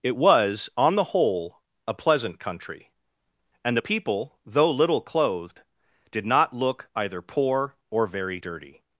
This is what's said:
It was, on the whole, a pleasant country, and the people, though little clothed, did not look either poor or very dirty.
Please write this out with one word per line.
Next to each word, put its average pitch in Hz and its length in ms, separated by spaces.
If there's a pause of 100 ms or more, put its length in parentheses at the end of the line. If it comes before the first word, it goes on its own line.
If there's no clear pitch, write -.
It 123 140
was, 120 580
on 147 200
the 202 80
whole, 98 580 (260)
a 113 60
pleasant 120 460
country, 85 520 (720)
and 120 140
the 117 60
people, 123 680
though 147 240
little 147 300
clothed, 95 640 (500)
did 107 120
not 131 300
look 127 400
either 98 260
poor 135 560 (140)
or 113 160
very 95 320
dirty. 80 480 (160)